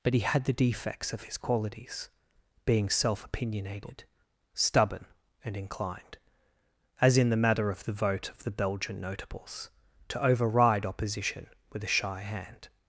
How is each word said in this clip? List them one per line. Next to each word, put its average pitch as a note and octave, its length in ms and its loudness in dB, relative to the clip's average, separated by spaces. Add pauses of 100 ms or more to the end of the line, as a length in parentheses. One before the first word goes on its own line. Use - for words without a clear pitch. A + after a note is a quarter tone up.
But B2 100 2
he B2 80 4
had C3 240 2
the C3 80 2
defects - 600 0
of - 120 -8
his - 120 -10
qualities, A2 720 -4 (540)
being G#2+ 240 4
self - 380 0
opinionated, G2+ 800 -6 (480)
stubborn - 520 2 (380)
and G#2 120 -6
inclined, G2 640 -8 (840)
as B2+ 160 8
in B2 120 6
the A2+ 60 4
matter A2+ 340 2
of F#2 140 -6
the A2 80 -4
vote G2+ 380 -2
of - 140 -20
the A2 80 -4
Belgian G2 480 -4
notables, - 720 -10 (380)
to C3 160 -4
override A#2 600 4
opposition G2+ 640 -6 (240)
with G#2 120 -6
a G2 40 -6
shy F#2+ 340 -2
hand. G#2 480 -10 (180)